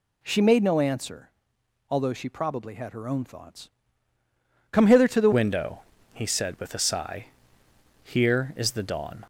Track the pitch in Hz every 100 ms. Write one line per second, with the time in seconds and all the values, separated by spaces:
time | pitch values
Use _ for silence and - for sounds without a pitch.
0 | _ _ - 208 208 233 202 160 139 131
1 | - 76 - _ _ _ _ _ _ 139
2 | 131 123 131 - 160 135 110 107 117 110
3 | 113 135 123 82 85 - - _ _ _
4 | _ _ _ _ _ _ _ 214 208 247
5 | 254 233 214 123 104 95 58 - _ _
6 | _ - 113 - 92 - 95 - - 90
7 | 76 - - _ _ _ _ _ _ _
8 | - 123 120 123 131 - 113 110 98 82
9 | 73 -